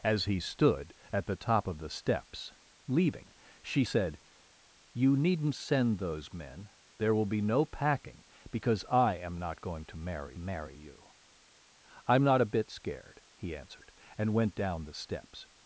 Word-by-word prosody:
As 105 -2 +3
he 100 -2 0
stood 85 - +2 0.2
at - - -1
the - - -1
top 110 -4 +1
of 90 -4 -4
the 80 0 -9
steps, - - -3 0.3
leaving, 155 +3 +1 0.3
she - - +2
said: - - 0 0.7
"You 135 +3 +5
needn't 150 -3 +2
send 120 -8 +2
those 80 -3 -6
men. 85 +4 -12 0.3
There 110 0 +3
will 110 0 +3
be 105 +1 -1
no 115 +9 +3
packing, 145 -2 -2 0.3
because 115 -3 0
I 125 -6 +5
am 85 -1 -8
not 85 -2 -6
going 80 -4 -7
to - - -14
marry 80 -1 -8
marry 80 -6 -8
you." 75 -2 -20 0.9
"I'm 125 +3 +7
not 130 -3 +7
a 105 - -3
bit 110 -1 +1
scared," - - -10
he - - -8
answered, - - -16 0.2
and 110 0 0
went 115 -2 +3
down 90 -6 -3
the 75 - -14
steps. - - -9
105 Hz, 165 wpm, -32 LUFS, 85-125 Hz, 0.9 s, I'm